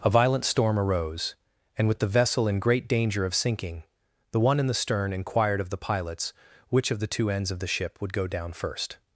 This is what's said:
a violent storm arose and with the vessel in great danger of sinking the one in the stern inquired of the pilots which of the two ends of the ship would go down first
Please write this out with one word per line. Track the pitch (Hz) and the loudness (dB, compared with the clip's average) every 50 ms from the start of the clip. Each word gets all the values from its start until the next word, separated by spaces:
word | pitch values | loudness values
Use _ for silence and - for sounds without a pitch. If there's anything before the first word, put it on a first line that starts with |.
| - | 4
a | 110 | 6
violent | 98 117 120 131 131 131 113 | 6 6 6 6 2 0 -2
storm | - - - 117 110 107 104 | 0 0 2 2 4 2 2
arose | 101 98 95 87 82 78 82 87 - - - _ _ _ _ _ _ _ _ | 2 2 2 0 0 -4 -6 -8 -8 -10 -10 _ _ _ _ _ _ _ _
and | - 110 | 0 2
with | 107 110 - | 2 2 0
the | 117 | 0
vessel | 101 98 123 123 - - 131 113 | 2 4 2 2 4 2 0 0
in | 107 98 98 | 0 0 2
great | 98 117 120 127 - | 2 2 2 2 2
danger | 117 123 117 117 110 98 104 95 | 0 0 2 2 0 0 0 -2
of | 92 90 | 0 0
sinking | - - 123 113 - - 87 82 82 - _ _ _ _ _ _ _ _ _ | -2 0 -2 -2 -2 -6 -8 -10 -10 -14 _ _ _ _ _ _ _ _ _
the | - 113 | 0 2
one | 113 131 139 147 | 4 4 4 2
in | 139 | 2
the | 131 117 | 0 0
stern | - - - 117 101 98 98 95 | -2 -2 0 0 0 0 -2 -2
inquired | 92 92 - - 117 110 104 101 98 | -4 -6 -2 0 2 2 2 2 0
of | 95 90 | -2 -4
the | 98 | -4
pilots | 95 - - 107 95 87 82 85 - - - - _ - - - - _ _ | -6 -4 -4 -2 -2 -2 -6 -6 -8 -8 -10 -10 _ -20 -20 -20 -20 _ _
which | 123 131 - - | 0 0 0 0
of | 123 104 | -2 -2
the | 107 | -4
two | - - - 113 104 | -4 -2 -2 0 0
ends | 98 98 98 90 | 0 -2 -2 -4
of | 95 90 | -4 -6
the | 92 | -4
ship | 87 - - 92 85 _ - | -4 -4 -4 -4 -6 _ -6
would | 104 95 - | -8 -4 -2
go | 104 95 | -4 -4
down | 92 92 87 85 85 82 | -2 -4 -6 -6 -8 -6
first | - - 80 - - - - - _ _ _ _ | -6 -6 -6 -6 -6 -8 -10 -10 _ _ _ _